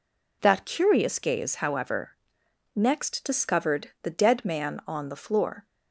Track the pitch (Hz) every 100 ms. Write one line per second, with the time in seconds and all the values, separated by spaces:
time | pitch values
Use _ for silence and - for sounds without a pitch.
0 | _ _ _ _ 202 196 - - 381 294
1 | 147 - 160 120 143 - 151 139 123 104
2 | 69 _ _ _ _ _ _ 214 226 294
3 | - - - 262 - 170 165 147 - _
4 | 170 160 208 247 190 156 147 151 - 156
5 | 143 143 - 214 185 - _ _ _